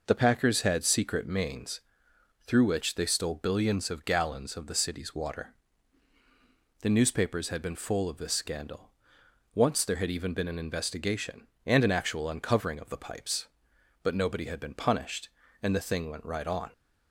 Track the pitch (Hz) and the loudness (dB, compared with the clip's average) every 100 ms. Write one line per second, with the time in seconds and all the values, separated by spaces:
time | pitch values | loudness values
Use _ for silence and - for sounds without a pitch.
0 | - 104 120 120 127 107 104 85 - - | 2 4 6 6 4 4 2 2 2 0
1 | 101 90 - 95 80 67 - - _ _ | 0 -2 -2 -2 -2 -4 -10 -12 _ _
2 | _ _ _ _ - 120 117 80 - - | _ _ _ _ 2 6 6 2 -2 -2
3 | 87 - 87 78 95 98 107 98 - 82 | 0 0 -2 -2 0 2 2 0 -2 -6
4 | - 87 82 67 67 - 76 - - - | 0 2 2 -4 -8 -10 -4 -2 -2 -4
5 | - 76 76 - - _ _ _ _ _ | -8 -6 -6 -6 -12 _ _ _ _ _
6 | _ _ _ _ _ _ _ _ 107 107 | _ _ _ _ _ _ _ _ 2 4
7 | 123 - 90 87 85 90 90 85 - 101 | 4 4 0 0 -4 -6 -6 -8 -2 0
8 | 92 - 87 - - 76 76 76 - _ | 0 -4 -4 -4 -2 -8 -8 -14 -16 _
9 | _ _ _ _ _ 101 135 147 - 87 | _ _ _ _ _ 4 4 4 -2 0
10 | 92 87 92 87 85 85 82 82 - 90 | 0 0 -2 -2 -4 -4 -4 -4 -4 -4
11 | 92 104 - - - _ - 127 117 90 | -2 -2 -6 -10 -20 _ 4 6 6 2
12 | - 80 78 80 - 117 - 78 80 - | 0 -4 -4 -4 0 2 2 -6 -10 -10
13 | - - - - - _ _ _ _ _ | -10 -12 -4 -4 -6 _ _ _ _ _
14 | 92 90 92 85 85 85 76 - - 95 | -2 0 0 0 -4 -6 -8 -2 0 0
15 | - - - _ _ _ 101 95 - 92 | -2 -10 -12 _ _ _ 0 0 0 -2
16 | 80 76 80 80 78 90 - - _ _ | -2 -8 -6 -4 -2 -4 -4 -14 _ _
17 | _ | _